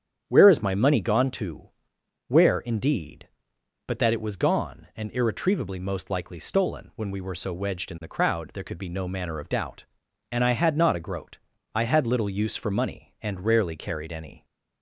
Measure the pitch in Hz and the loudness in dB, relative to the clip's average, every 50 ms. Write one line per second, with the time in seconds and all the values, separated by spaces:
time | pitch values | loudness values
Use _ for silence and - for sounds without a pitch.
0 | _ _ _ _ _ _ 120 135 196 202 165 - 104 98 95 98 113 143 156 113 | _ _ _ _ _ _ 8 10 10 10 10 8 2 0 2 4 4 4 4 2
1 | 87 113 104 117 131 135 - - 113 87 76 - - - _ _ _ _ _ _ | 2 2 2 2 2 0 -2 -4 -6 -6 -6 -10 -14 -20 _ _ _ _ _ _
2 | _ _ _ _ _ _ 120 156 185 135 92 87 - 120 117 107 104 143 147 95 | _ _ _ _ _ _ 4 4 6 6 2 0 -2 -2 -2 0 0 0 0 0
3 | 78 71 55 - - _ _ _ _ _ _ _ _ _ _ _ _ - 117 - | -4 -8 -14 -20 -20 _ _ _ _ _ _ _ _ _ _ _ _ -8 -2 0
4 | 127 113 117 110 107 107 101 90 - 156 190 160 90 71 64 - - - _ - | 2 2 2 0 -2 -6 -4 0 0 2 2 0 -2 -4 -10 -16 -20 -16 _ -8
5 | 110 104 - 127 123 113 - - - 185 208 165 110 90 95 90 92 98 98 92 | -8 -6 -2 0 0 0 0 0 0 0 0 0 -2 -6 -6 -4 -2 -2 -4 -4
6 | - - 101 92 90 - 90 85 - - - 190 190 - 78 127 - - _ - | -4 -4 -4 -4 -4 -6 -10 -8 -8 0 0 0 0 0 -4 -8 -12 -14 _ -8
7 | 107 98 98 98 90 95 90 - - 98 87 90 98 101 95 87 - - 90 82 | -6 -4 -4 -6 -6 -6 -6 -6 -6 -6 -4 -4 -4 -4 -4 -4 -6 -8 -8 -10
8 | 82 78 - - 180 156 95 85 82 73 - 98 92 - 101 90 98 87 87 95 | -10 -10 -4 -2 -2 0 -2 -4 -6 -8 -10 -10 -8 -8 -8 -8 -6 -6 -4 -4
9 | 95 90 95 95 90 85 80 76 73 - 123 113 85 67 - - - _ _ _ | -4 -4 -4 -4 -4 -4 -6 -6 -4 -4 -4 -4 -4 -6 -10 -16 -20 _ _ _
10 | _ _ _ _ _ _ 120 120 123 123 120 110 165 165 143 151 170 151 95 87 | _ _ _ _ _ _ -2 0 0 0 0 2 0 0 2 4 2 2 2 0
11 | 82 101 92 78 - _ - _ _ _ _ _ _ _ _ 110 117 117 143 156 | -2 -6 -6 -6 -8 _ -20 _ _ _ _ _ _ _ _ -2 0 2 2 2
12 | 135 117 123 120 107 101 95 101 107 104 - - - 107 98 107 131 107 - - | 2 2 0 0 0 0 0 0 0 0 -2 -4 -2 -2 0 0 -2 -2 -6 -12
13 | - _ _ _ - 107 98 92 92 110 113 113 98 85 82 82 - 104 85 78 | -18 _ _ _ -6 -6 -6 -2 0 2 4 4 2 0 -4 -6 -6 -6 -6 -6
14 | 78 78 82 80 80 - 52 - _ _ _ _ _ _ _ _ | -6 -8 -8 -10 -10 -12 -16 -20 _ _ _ _ _ _ _ _